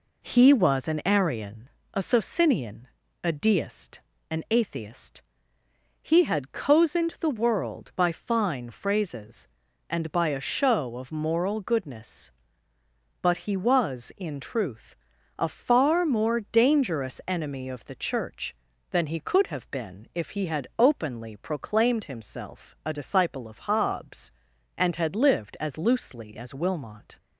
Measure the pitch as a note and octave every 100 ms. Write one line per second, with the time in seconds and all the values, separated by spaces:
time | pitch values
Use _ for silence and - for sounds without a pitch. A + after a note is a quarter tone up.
0 | _ _ - B3 C4 C4 E3 C3+ D#3+ D3+
1 | - G3+ F3 A#2 G2+ G#2+ A#2 _ _ G3+
2 | - A#3 - - E4+ F#3+ A#2 A2+ A#2 _
3 | _ _ E3+ D3 A3 F#3+ A#2 - - -
4 | _ _ _ D#3+ - A#3+ A3 B2 G#2 -
5 | - - _ _ _ _ _ _ _ _
6 | - E4+ B3 E3 C3 - - D#4 E4 E4+
7 | E4+ - D#4+ G#3+ A#3+ G#3+ A#2+ - - -
8 | F3 E3 - A#3 G3+ C3+ A#2+ - G3 G#3
9 | G#3 A#2 G#2 - - _ _ _ _ E3+
10 | D#3 F3 E3 C#3 - - C#4 G3+ B2+ A#2+
11 | C3 D#3 D#3 E3 F#3 G#3+ F#3+ A#3 D#3 A#2
12 | F#2+ - - _ _ _ _ _ _ _
13 | _ _ F3+ F3 - F#3+ G3+ C4+ F3 B2+
14 | - - E3+ C#3+ - A#3 E3+ A2 - _
15 | _ _ _ - D#3+ - - A#3+ C#4+ E4+
16 | E4+ A3+ A3 A#3 G#3 A3+ B3+ D4+ A#3 D#3
17 | C3 - - F3+ D3 C3+ C3 B2+ - C3+
18 | - A#3+ D#3 - - _ _ _ _ F3
19 | D#3 D#3+ - F#4 - C#3+ - C3 G#2 F2+
20 | A2 F3 D#3+ G3+ F3+ D#3 B2+ - C4+ -
21 | D3 A#2+ A2+ G#2+ - D3+ - G#3+ A#3+ A#3
22 | - A#2+ - B2+ G2 - - _ D#3 C#3+
23 | - F#3+ F3+ C3+ A2 A2+ - G#3+ E3+ F#2+
24 | - - - _ _ _ _ - F3+ E3+
25 | D#3+ F#3+ C#4+ D#3 G#2 - D3+ C#3+ F#3+ B3+
26 | - A#2 G#2+ G#2 B2 C3+ F3 F3 A#2 G#2+
27 | - - _